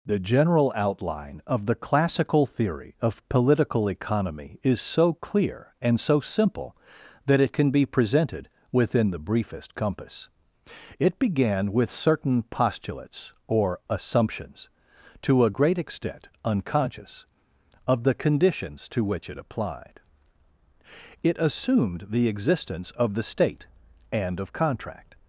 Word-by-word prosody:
The 105 -1 0
general 140 - +4
outline 85 -8 -4
of 100 - -2
the 115 - +2
classical 155 -1 +2
theory 105 - -5
of 115 -3 -2
political 130 -4 +3
economy 95 -7 -4
is 130 -4 +2
so 165 +1 +3
clear 200 +5 -3
and 120 -1 +2
so 150 +5 +3
simple 215 - -1 0.5
that 140 0 +6
it 135 -2 +3
can 145 -2 +3
be 140 +1 +4
presented 130 +5 +1 0.2
within 120 -4 +3
the 85 - -7
briefest 110 +8 -4
compass. - - -6 0.7
It 180 0 +2
began 120 - +1
with 120 +1 +1
certain 140 -6 +1
postulates, - - -4
or 100 -5 +1
assumptions, 115 -2 -2 0.5
to 130 -3 +5
a 110 - +2
great 150 - +2
extent 170 - -7 0.2
unconscious, 100 -4 -2 0.6
of 130 -2 +2
the 135 -1 +4
conditions 145 - +1
to 120 - -1
which 100 -4 -4
it - - -11
applied. - - -8 1.2
It 165 0 +2
assumed 155 - +1
the 120 +1 +2
existence 105 - -2
of 115 -4 -1
the 115 - -1
state - - 0 0.5
and 90 -4 -2
of 95 - -8
contract. 150 -9 -4
120 Hz, 130 wpm, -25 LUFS, 100-150 Hz, 1.2 s, that